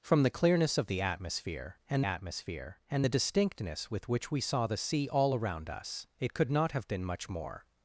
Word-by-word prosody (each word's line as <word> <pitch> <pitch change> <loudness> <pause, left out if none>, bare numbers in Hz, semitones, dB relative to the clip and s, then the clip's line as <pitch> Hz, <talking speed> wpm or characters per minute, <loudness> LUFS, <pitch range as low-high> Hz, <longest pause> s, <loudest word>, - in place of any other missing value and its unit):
From 160 -4 +5
the 130 - +6
clearness 170 0 +4
of - - +2
the 95 -2 -1
atmosphere 90 -2 -4
and 140 -1 +2
atmosphere 90 -4 -5
and 140 -1 +1
the 135 - +5
distinctness 125 - +1
with 105 - -5
which 120 +5 -1
we 145 - +1
saw 115 -2 +1
the 110 -1 -2
sea 145 - 0
all 135 -2 +4
around 95 -10 -3
us, - - -7
it - - -2
could 130 - +1
not 155 +2 +3
have 135 - -4
been 100 -3 -3
much 90 -1 -5
more. - - -8
120 Hz, 205 wpm, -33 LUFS, 95-145 Hz, -, the